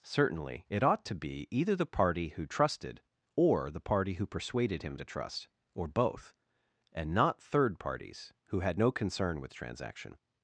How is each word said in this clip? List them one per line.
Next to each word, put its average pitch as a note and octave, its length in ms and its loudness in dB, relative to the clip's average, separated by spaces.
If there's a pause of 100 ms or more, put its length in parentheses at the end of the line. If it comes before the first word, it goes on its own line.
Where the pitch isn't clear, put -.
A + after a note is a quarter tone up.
Certainly D#2 640 0
it G2+ 140 0
ought F3 220 2
to G#2+ 100 -6
be C#2+ 360 -8
either F3+ 240 2
the F3+ 100 0
party F2 440 2
who E2 160 -6
trusted, - 560 -2 (340)
or G#2 340 4
the D#2 100 -8
party G2 360 0
who G2+ 100 -2
persuaded G2 580 -2
him C#2 140 -6
to C#2+ 80 -10
trust, - 420 -8 (260)
or F2 140 -4
both; - 460 0 (580)
and D#2+ 220 -4
not B2 280 4
third B2+ 380 2
parties - 540 -8 (160)
who G2 100 0
had F2 200 0
no A#2 140 6
concern F2+ 480 0
with C2 140 -12
transaction. - 600 -10 (280)